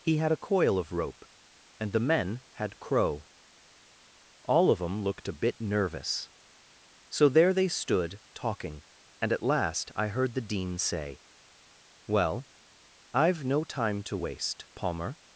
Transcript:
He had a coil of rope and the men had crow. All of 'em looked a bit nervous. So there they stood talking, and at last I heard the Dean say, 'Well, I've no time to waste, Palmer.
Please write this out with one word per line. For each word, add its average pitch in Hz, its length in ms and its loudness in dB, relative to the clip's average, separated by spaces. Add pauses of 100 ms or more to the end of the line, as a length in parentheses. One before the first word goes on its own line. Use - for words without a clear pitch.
He 160 160 2
had 156 140 2
a 156 60 2
coil 151 400 4
of 87 140 -2
rope 82 340 -4 (560)
and 104 120 -4
the 113 60 2
men 123 420 0 (100)
had - 280 -8
crow. 85 460 0 (1200)
All 160 240 4
of 92 140 2
'em 95 180 -4
looked 98 260 -4
a 90 60 -6
bit 110 260 -2
nervous. 101 720 -2 (800)
So - 180 4
there 165 280 6
they 190 120 2
stood 98 540 -2 (140)
talking, 78 480 -6 (360)
and 107 140 2
at - 80 0
last 110 540 -2
I 107 140 -2
heard 120 260 -2
the 131 60 -2
Dean 95 360 -4
say, 73 460 -4 (800)
'Well, 104 440 0 (640)
I've 156 320 2
no 143 180 2
time 107 420 -2
to 104 120 -4
waste, 80 500 -6 (100)
Palmer. 87 460 -4 (140)